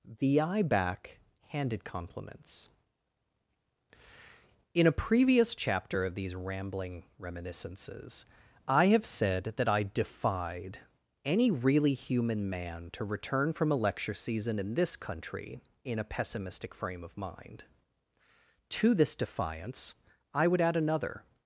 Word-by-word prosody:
The 135 +6 +2
eye 190 +7 +1
BACK 95 - 0 0.3
HANDED 130 -7 -3
COMPLIMENTS 85 -2 -9 2.0
In 170 -1 +7
a - - +9
previous 235 - +5
chapter 95 0 -1
of 90 -2 -4
these 95 -2 -5
rambling 95 -1 -7 0.2
reminiscences 90 0 -6 0.4
I 160 +7 +7
have 220 +2 +6
said 100 +1 +1
that 125 -3 +2
I 105 0 +4
defied 90 -3 -3 0.4
any 220 - +4
really 145 -1 +4
human 120 -6 -1
man 85 -2 -7
to - - -6
return 135 +9 -1
from 160 -1 +1
a - - +4
lecture 105 -3 -1
season 115 -1 -2
in 100 +2 -4
this 175 +5 +1
country 85 -7 -9 0.2
in 115 -3 -4
a - - -1
pessimistic 100 -3 -5
frame 90 -1 -7
of 85 - -15
mind. - - -11 1.0
To 230 +2 +4
this 155 - +4
defiance 80 0 -3 0.4
I 155 +4 +4
would 180 0 +4
add 170 0 +3
another. 155 -2 0
110 Hz, 125 wpm, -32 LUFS, 95-155 Hz, 2.0 s, a